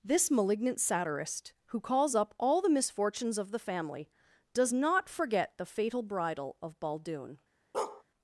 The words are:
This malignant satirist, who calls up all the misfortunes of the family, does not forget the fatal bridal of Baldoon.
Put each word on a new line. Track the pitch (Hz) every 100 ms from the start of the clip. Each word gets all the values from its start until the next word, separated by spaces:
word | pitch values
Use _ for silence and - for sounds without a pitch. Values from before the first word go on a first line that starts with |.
This | 202 339 -
malignant | 262 196 208 254 -
satirist, | - 180 170 143 156 - - _ _
who | 226
calls | - 262 294
up | 226 214 -
all | 247 330
the | 381
misfortunes | 277 - - 208 - 233 208
of | 196
the | 220
family, | - 180 160 139 151 _ _ _ _
does | 240 254
not | 247 302 370 370
forget | - 302 208 - -
the | 180
fatal | - 220 247
bridal | 214 196 165 151 139 -
of | 165 160
Baldoon. | 160 156 160 151 123 147 _ _ _ 508 403 - _ _